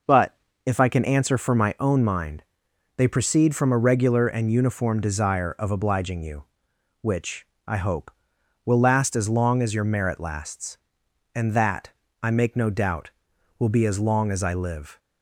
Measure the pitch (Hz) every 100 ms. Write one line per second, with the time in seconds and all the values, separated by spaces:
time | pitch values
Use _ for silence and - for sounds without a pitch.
0 | - 135 95 _ _ _ - 123 127 135
1 | 120 135 131 127 - 120 104 - 139 139
2 | 110 92 78 76 _ _ _ _ _ -
3 | 127 131 - 156 156 147 135 120 123 127
4 | 123 120 120 113 110 117 127 - 117 110
5 | 104 98 101 95 87 - 104 98 104 95
6 | 92 87 80 73 - _ _ _ _ _
7 | 113 90 - - _ _ - 104 95 82
8 | - _ _ _ _ _ - 120 123 135
9 | 135 120 104 113 120 123 117 107 107 104
10 | 92 - 82 76 76 - - - _ _
11 | _ _ _ 120 113 113 107 90 - _
12 | _ _ 113 117 120 120 113 101 98 82
13 | - _ _ _ _ _ 117 117 110 101
14 | 110 107 107 95 95 90 90 78 73 -
15 | _ _